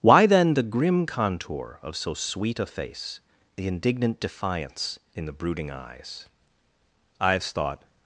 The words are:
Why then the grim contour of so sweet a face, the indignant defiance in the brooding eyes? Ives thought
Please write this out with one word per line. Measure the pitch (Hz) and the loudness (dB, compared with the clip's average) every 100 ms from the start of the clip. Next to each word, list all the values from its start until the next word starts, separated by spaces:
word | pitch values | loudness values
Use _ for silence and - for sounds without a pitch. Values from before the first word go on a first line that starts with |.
Why | 151 147 | 10 8
then | 208 190 170 | 8 6 6
the | 147 | 2
grim | 113 117 165 180 | 0 0 2 0
contour | 165 - 104 90 - 73 58 - | 0 -2 -2 -2 -6 -8 -8 -12
of | 73 | -10
so | - 85 | -8 -6
sweet | 78 - 95 110 117 | -6 -8 -4 -4 -4
a | |
face, | 98 - 64 - - - _ _ _ | -6 -6 -10 -10 -14 -16 _ _ _
the | - 95 | -8 -4
indignant | 90 123 123 120 113 | 0 -2 0 -2 -2
defiance | 101 - 98 87 69 - - - _ | -8 -4 -4 -4 -6 -8 -10 -10 _
in | - 78 | -10 -10
the | |
brooding | 71 82 80 73 | -6 -4 -4 -6
eyes? | 67 62 62 - - - _ _ _ _ _ _ _ _ _ | -10 -14 -16 -16 -18 -18 _ _ _ _ _ _ _ _ _
Ives | 95 95 - | 2 2 -2
thought | - 73 71 _ _ | -4 -4 -4 _ _